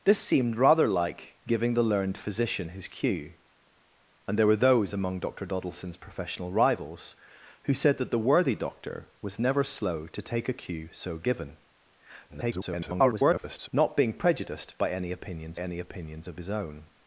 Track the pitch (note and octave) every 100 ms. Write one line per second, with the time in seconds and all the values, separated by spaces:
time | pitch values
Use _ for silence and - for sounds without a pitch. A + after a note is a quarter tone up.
0 | - G#3 - D3 A#2+ A2+ C3+ D#3+ C3 F#2
1 | F2 E2 - _ - A2+ A#2+ A#2+ A2+ G2+
2 | G2 F#2+ - G2 A#2 - E2+ F#2 - -
3 | C3 F2 D2+ E2 _ _ _ _ _ _
4 | _ _ - G2+ G#2+ G#2+ B2+ B2 G2 G2
5 | F#2+ F#2 E2+ - F#2 F#2 F2+ - F#2 E2+
6 | - - F2 - F2+ G2 C3 A2+ D2+ E2
7 | - - - - - - - C3+ D3 C3+
8 | A#2+ A#2 A2+ D#3 D3+ G2 E2 - - E2
9 | - _ G#2 - B2 C#3 C3+ - G2 E2
10 | E2 - - A#2 A#2 - - D#2+ D#2+ -
11 | F#2 E2 A#2+ B2 C#2+ D2+ _ _ _ _
12 | - - _ D2 A#2+ G2 F#2 F2+ E2+ F2+
13 | B2+ G#2+ C#3+ F3 - - - C3 D3 -
14 | A#2+ - F3+ D3+ G2 D#2 - - F#2 F#2
15 | F2+ F2+ - E2 D#2+ E2 F2+ F2 F2 G2
16 | D#2+ D#2 E2+ E2 F2 G#2+ E2 D2+ D#2 _